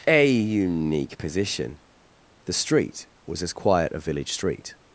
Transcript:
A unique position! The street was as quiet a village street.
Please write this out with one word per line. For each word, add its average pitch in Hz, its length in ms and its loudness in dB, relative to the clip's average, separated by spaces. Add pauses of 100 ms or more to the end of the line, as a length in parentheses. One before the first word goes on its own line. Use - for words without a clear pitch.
A 151 200 6
unique 90 920 0
position! 78 640 -4 (640)
The 90 80 -4
street - 540 -2 (180)
was 87 160 -8
as 85 100 -6
quiet 87 420 2
a 73 60 -8
village 73 340 -4
street. - 460 -6 (180)